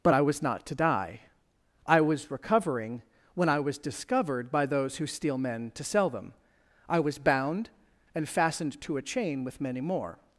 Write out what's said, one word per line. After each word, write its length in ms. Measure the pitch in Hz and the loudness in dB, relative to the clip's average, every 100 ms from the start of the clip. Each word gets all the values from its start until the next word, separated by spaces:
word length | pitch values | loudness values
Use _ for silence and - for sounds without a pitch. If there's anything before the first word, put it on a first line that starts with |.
But 120 | 175 | 6
I 80 | 139 | 6
was 200 | 143 143 | 4 2
not 240 | 143 107 - | -2 -2 -6
to 80 | 143 | 0
die; 460 | 160 117 85 - - _ _ _ _ _ - | 2 2 -2 -10 -20 _ _ _ _ _ 4
I 140 | 160 | 6
was 300 | 156 151 - | 6 0 -4
recovering, 680 | 135 - 220 185 123 110 120 _ _ _ | -10 2 2 2 -4 -4 -8 _ _ _
when 160 | - 170 | 0 2
I 100 | 147 | 2
was 180 | 143 135 | 0 -4
discovered 720 | 151 - - 254 160 127 123 | -8 -8 -2 0 0 -4 -2
by 140 | 147 139 | 0 2
those 320 | 139 135 - | 0 0 -4
who 80 | 151 | -6
steal 320 | - 151 131 | -2 -2 0
men 340 | 131 113 117 | -2 -4 -8
to 120 | - | -10
sell 260 | 147 208 185 | -2 2 2
them: 240 | 117 95 - _ _ _ _ - | -2 -12 -18 _ _ _ _ -2
I 120 | 170 | 0
was 180 | 147 139 | 0 0
bound, 520 | 147 135 139 180 233 _ _ _ _ | 2 2 0 -2 -6 _ _ _ _
and 140 | 165 151 | -6 -2
fastened 520 | - 165 - 156 - | 2 2 0 -6 -6
to 160 | - 143 | -6 -6
a 40 | |
chain 420 | - 254 196 139 | -4 -4 -2 -4
with 160 | 127 - | -6 -6
many 220 | 135 127 | -6 -4
more. 380 | 151 185 90 82 _ | -2 -4 -4 -12 _